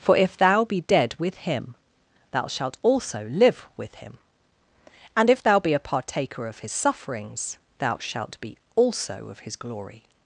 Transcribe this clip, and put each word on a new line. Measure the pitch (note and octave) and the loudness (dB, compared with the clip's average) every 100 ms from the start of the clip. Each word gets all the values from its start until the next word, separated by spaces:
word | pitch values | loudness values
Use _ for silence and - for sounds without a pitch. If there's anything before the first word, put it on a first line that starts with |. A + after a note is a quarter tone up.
For | - F#3 | 6 4
if | F#3 | 4
thou | - F#3 G#3 | 4 4 4
be | A3+ F#3+ | 0 -4
dead | - F#3 A#2+ - | 2 2 2 -2
with | E3+ - | -6 -6
Him, | - C3 A#2+ - _ _ _ _ _ | -4 -4 -6 -16 _ _ _ _ _
thou | C3+ B2+ | -6 -4
shalt | - C3+ - | -6 -6 0
also | A3+ C4 - A2 G#2+ | 2 2 -2 -8 -6
live | D3+ A#3+ - - - | 4 4 4 -14 -14
with | A2 | -14
Him, | - A2 A#2+ _ _ _ _ _ _ - - - | -14 -20 -20 _ _ _ _ _ _ -20 -20 -4
and | - A3+ | 2 4
if | B3+ | 4
thou | A3+ G3+ | 4 4
be | E3+ | 4
a | C#3+ | -2
partaker | - C3+ - D#3 C3+ - A2+ | 0 -4 -2 -6 -6 -8 -10
of | A2 | -10
His | A2 | -10
sufferings | - C#4+ C#4 - A#2 G#2 A#2 - - _ _ | -2 -2 -2 -8 -10 -10 -10 -12 -12 _ _
thou | B2+ G#2+ | -4 -4
shalt | - B2 A2 - | -6 -8 -8 -10
be | A2 - _ | -14 -14 _
also | - B3 - - G2+ A2 | 2 2 2 -8 -10 -12
of | G#2 | -14
His | - | -14
glory. | - A#2+ A2 G2+ A2 _ _ | -12 -10 -10 -10 -16 _ _